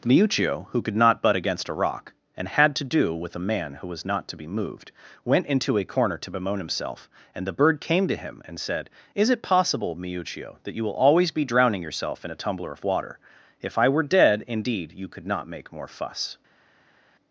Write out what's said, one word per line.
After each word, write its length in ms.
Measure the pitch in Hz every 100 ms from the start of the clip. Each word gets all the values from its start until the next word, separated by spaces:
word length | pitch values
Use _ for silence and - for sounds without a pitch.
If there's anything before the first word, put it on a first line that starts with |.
Miuccio, 600 | 117 139 208 - 85 71 -
who 100 | 123
could 140 | 110
not 260 | 104 117 113
butt 140 | 110
against 340 | 95 90 90 -
a 40 |
rock, 400 | 80 92 60 - _ _
and 120 | - 95
had 280 | - 151
to 80 | 139
do 300 | 135 156 98
with 220 | 82 85
a 100 | 87
man 300 | 95 107 76
who 120 | 69 90
was 180 | 85
not 220 | - 101 -
to 80 | 85
be 100 | 78
moved, 440 | 104 87 52 - _ - -
went 220 | - 139
into 320 | - 135 - 110
a 60 |
corner 340 | 95 - 110 85
to 140 | -
bemoan 260 | 90 92 101
himself; 500 | 80 - 69 60 - - -
and 100 | -
the 80 | 92
bird 260 | 87 151 151
came 280 | - 170 185
to 80 |
him 260 | 95 85 53
and 140 | - 85
said, 300 | - 85 - - _
"Is 160 | 196 220
it 120 | 247
possible, 560 | - 185 175 131 101 82
Miuccio, 640 | 90 90 85 - 58 -
that 120 | -
you 100 | 95
will 80 | 107
always 380 | - 135 165 180
be 120 | 160
drowning 400 | 135 120 123 98
yourself 400 | 82 - 78 67
in 80 | 87
a 80 | 82
tumbler 320 | 107 92 85
of 140 | 71
water? 340 | 98 92 - - _ _ _ _
If 160 | 98 -
I 120 | 127
were 140 | 143
dead 420 | 143 185 139 104 110
indeed 460 | 113 113 104 82
you 160 | 87 92
could 180 | - 85
not 220 | 95 64
make 240 | 82 -
more 160 | 78 69
fuss. 480 | - 64 - - - _ _ _ _ _ _ _ _ _